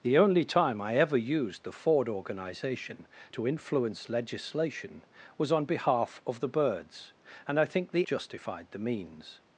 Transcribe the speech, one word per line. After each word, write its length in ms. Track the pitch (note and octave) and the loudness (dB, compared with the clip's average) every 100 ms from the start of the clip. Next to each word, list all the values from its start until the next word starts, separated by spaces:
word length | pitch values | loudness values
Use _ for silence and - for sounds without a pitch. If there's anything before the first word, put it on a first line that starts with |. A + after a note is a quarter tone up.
The 140 | A#2+ C#3 | 6 6
only 280 | G3+ F3+ | 8 6
time 360 | C3+ F3+ D#3 G#2+ | 4 4 2 0
I 140 | G#2 | 0
ever 200 | B2 D#3 | 2 4
used 480 | C3+ A2+ D#3 A2 - | 2 2 -2 -2 -4
the 80 | A2+ | -12
Ford 380 | - D#3+ D3+ A#2 | -2 2 2 2
organization 960 | G2+ - G2 F#2 F#2 C#3 B2 - - - - - | -4 -6 -8 -8 -6 -6 -6 -10 -14 -18 -20 -12
to 120 | - | -2
influence 640 | A#2 D#3+ - C#3+ A#2 G2 - | -2 -2 0 0 0 -4 -4
legislation 960 | A#2 A#2+ G#2+ - D3+ D#3+ - - D#2 - - - - | -4 -2 -8 -6 -2 -2 -4 -12 -16 -20 -20 -20 -4
was 140 | C#3+ | 2
on 140 | D#3+ | 2
behalf 560 | D3 D#3+ - A#2+ A2 - | 2 0 4 2 2 -4
of 140 | - A#2+ | -8 -4
the 80 | C3+ | -2
birds, 680 | D3+ C#3 F#2 D#2 - - _ - - | 2 2 0 -8 -18 -20 _ -20 -14
and 140 | - D3 | -2 0
I 60 | |
think 260 | D3 F#3 F3 | 2 0 0
the 160 | E3+ | -2
justified 600 | F3+ C3 - - - F2 E2+ | 0 -2 -4 -10 -8 -8 -10
the 80 | G2 | -6
means. 600 | A2+ A2+ E2 D#2 - - _ | -4 -4 -6 -16 -20 -20 _